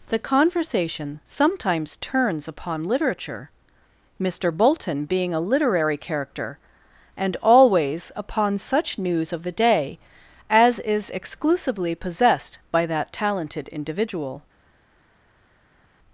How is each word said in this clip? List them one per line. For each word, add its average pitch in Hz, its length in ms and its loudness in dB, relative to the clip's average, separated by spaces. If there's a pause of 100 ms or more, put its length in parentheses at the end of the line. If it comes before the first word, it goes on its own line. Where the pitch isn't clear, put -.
The 226 120 -2
conversation 226 1040 0
sometimes 202 720 0
turns 208 500 -2
upon 160 360 -6
literature, 180 680 -4 (680)
Mister 185 320 -2
Bolton 165 560 0
being 180 260 -2
a 165 80 -2
literary 180 580 0
character, 139 600 -6 (580)
and 190 220 -4
always 202 800 4
upon 202 420 -2
such - 400 -2
news 175 340 0
of 165 120 -6
the 175 100 -4
day 170 460 2 (500)
as 233 300 6
is 208 320 -2
exclusively 208 840 -2
possessed 180 640 2 (140)
by 170 160 2
that 156 260 -2
talented 185 540 -4
individual. 151 760 -6 (1700)